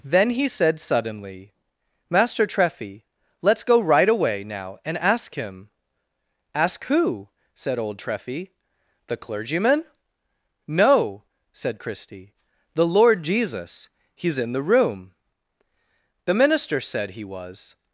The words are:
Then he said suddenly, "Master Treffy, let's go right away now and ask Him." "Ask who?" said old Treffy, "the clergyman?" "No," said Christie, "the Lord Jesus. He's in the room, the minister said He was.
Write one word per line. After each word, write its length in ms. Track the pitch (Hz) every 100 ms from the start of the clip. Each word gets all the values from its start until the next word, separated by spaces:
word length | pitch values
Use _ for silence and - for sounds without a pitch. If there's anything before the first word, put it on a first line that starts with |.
Then 280 | 135 175 226
he 160 | 240 277
said 320 | - 165 160
suddenly, 720 | - 123 110 107 98 95 95 _ _ _ _ _ _
"Master 380 | 175 240 - 214
Treffy, 580 | - 175 - 104 101 _ _ _ _
let's 200 | 180 220
go 180 | - 240
right 280 | 180 147 190
away 360 | 226 135 101
now 340 | 104 104 92 98
and 140 | - 165
ask 380 | 180 233 -
Him." 360 | - 107 95 104 _ _ _ _ _ _ _ _
"Ask 300 | 147 175 -
who?" 440 | - 302 302 107 98 _ _
said 240 | - 143 123
old 200 | 110 104
Treffy, 540 | - 107 - 135 190 _ _ _ _ _ _
"the 100 | 120
clergyman?" 680 | - 107 117 160 220 294 330 _ _ _ _ _ _ _ -
"No," 580 | 160 226 269 117 98 _ _ _
said 260 | - 135 107
Christie, 540 | 120 101 - 98 98 _ _ _ _
"the 120 | - 170
Lord 360 | 190 233 208
Jesus. 640 | 151 214 208 107 85 - - _ _
He's 240 | _ 175 135
in 160 | 117
the 80 | 131
room, 520 | 147 247 185 98 92 _ _ _ _ _ _ _ _ _ _ _
the 100 | -
minister 460 | 202 277 311 - 143
said 300 | - 120 101
He 140 | 95
was. 520 | 101 95 90 95 - - _